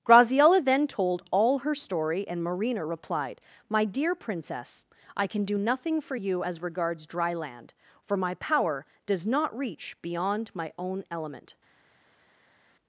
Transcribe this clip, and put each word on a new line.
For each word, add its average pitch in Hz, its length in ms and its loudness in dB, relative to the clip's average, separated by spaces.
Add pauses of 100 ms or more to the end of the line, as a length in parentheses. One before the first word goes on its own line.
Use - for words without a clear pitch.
Graziella 269 580 8
then 269 260 2
told 180 420 0
all 240 300 2
her 285 160 -2
story 165 520 -4
and 175 160 -4
Marina 190 420 -4
replied: 156 540 -6 (300)
'My 214 160 2
dear 277 300 -2
princess, 160 680 -10 (300)
I 196 120 0
can 208 180 -2
do 202 140 -2
nothing 254 420 0
for 277 160 -6
you 190 300 -2
as 165 200 -4
regards 165 460 -4
dry 175 260 -2
land, 127 400 -10 (300)
for 202 140 0
my 185 180 -2
power 180 500 0 (200)
does 180 200 -2
not 262 320 0
reach 240 440 -8
beyond 190 520 -4
my 165 240 -8
own 185 320 -6
element. 156 460 -10 (1300)